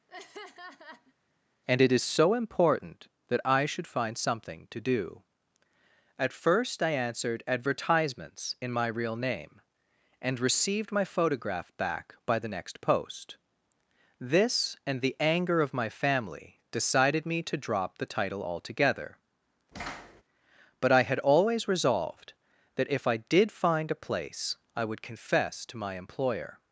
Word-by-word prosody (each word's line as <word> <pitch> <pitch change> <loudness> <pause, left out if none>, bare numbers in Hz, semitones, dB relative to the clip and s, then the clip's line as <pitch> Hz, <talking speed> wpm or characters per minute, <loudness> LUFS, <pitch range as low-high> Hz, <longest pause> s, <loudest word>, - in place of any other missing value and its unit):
"And 125 0 +3
it 130 -1 +7
is 125 - +4
so 160 +6 +5
important 185 - +1 0.2
that 120 - +1
I 135 +1 +4
should 170 +3 -4
find 115 0 -3
something 105 -8 -4
to 115 - -9
do. 130 +3 -2 1.0
At 130 -1 0
first 200 +4 +1
I 165 - +2
answered 120 -3 -2
advertisements 140 +3 -1
in 125 -1 -5
my 120 0 0
real 115 0 -3
name, 125 -2 -5 0.6
and 130 0 -2
received 195 - +2
my 205 -1 +1
photograph 165 -8 -2
back - - -4
by - - +2
the - - -8
next - - -9
post. - - -1 0.8
This, 185 - +2
and 135 -3 -3
the 130 -1 0
anger 165 +2 +3
of 145 -3 0
my 120 -4 -1
family, 130 -4 -2
decided 140 +4 +3
me 165 0 -2
to 165 - -3
drop 95 - -3
the - - -3
title 100 0 -4
altogether. 85 -2 -1 1.6
But 130 0 +3
I 130 0 +9
had 130 +1 -1
always 210 +11 +4
resolved 180 -6 0 0.4
that 130 - -1
if 135 -2 -1
I 120 - +3
did 160 - +4
find 160 -5 0
a 155 - -1
place - - -4 0.2
I 115 - -1
would 110 0 -6
confess 115 -3 -2
to - - -13
my 100 -3 -6
employer. 120 +7 -5
130 Hz, 140 wpm, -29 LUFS, 120-165 Hz, 1.6 s, I